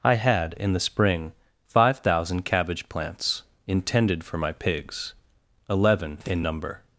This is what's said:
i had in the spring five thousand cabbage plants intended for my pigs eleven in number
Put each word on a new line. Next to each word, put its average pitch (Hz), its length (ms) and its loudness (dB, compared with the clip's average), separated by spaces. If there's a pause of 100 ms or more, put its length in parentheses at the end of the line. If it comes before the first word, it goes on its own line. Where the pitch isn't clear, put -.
i 123 120 4
had 107 400 0
in 98 180 0
the 90 60 0
spring 87 540 0 (300)
five 120 360 4
thousand 87 420 0
cabbage 87 480 -2
plants - 540 -6 (240)
intended 95 560 2
for - 160 -8
my 80 120 -2
pigs - 640 -6 (560)
eleven 95 560 2
in 87 180 -2
number 78 420 -6 (140)